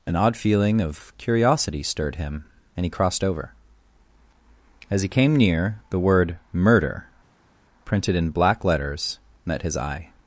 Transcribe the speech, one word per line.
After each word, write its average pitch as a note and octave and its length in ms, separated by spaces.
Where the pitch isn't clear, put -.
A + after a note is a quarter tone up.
An E2+ 80
odd A2 200
feeling G#2 460
of - 380
curiosity A#2 640
stirred D2 320
him, D2 300
and F2+ 80
he E2+ 60
crossed F#2+ 340
over. E2+ 260
As G2 140
he G2 60
came C#3 260
near, G#2 460
the F#2+ 80
word F2+ 380
'Murder,' F2+ 540
printed G2 320
in E2 140
black F2+ 340
letters, D2 540
met D#2+ 160
his D#2+ 140
eye. D2 320